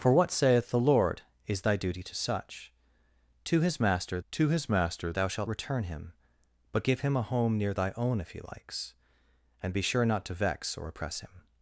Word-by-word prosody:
For 125 - +6
what 175 +6 +6
saith 125 -4 +5
the 120 - +3
Lord 140 +2 +4 0.2
is 100 -3 -1
thy 105 0 +3
duty 90 -2 -4
to - - -11
such, - - -3 0.7
"To 165 - +3
his 170 -2 +1
master 90 -4 +1
to 155 -2 +2
his 155 -4 0
master 85 -4 0
thou 95 +2 0
shalt 105 +3 -4
return 120 +3 -3
him," 85 -2 -9 0.6
But - - 0
give 130 -1 +2
him 140 0 +1
a 125 - +1
home 115 -2 +1
near 100 -1 0
thy 95 0 -1
own 120 -1 0
if 85 - -9
he - - -10
likes, - - -8 0.7
And 90 0 -3
be 100 - 0
sure 120 +5 +2
not 105 -4 +1
to 95 - -6
vex - - -1
or - - -8
oppress - - -6
him. - - -20
110 Hz, 205 wpm, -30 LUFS, 95-125 Hz, 0.7 s, For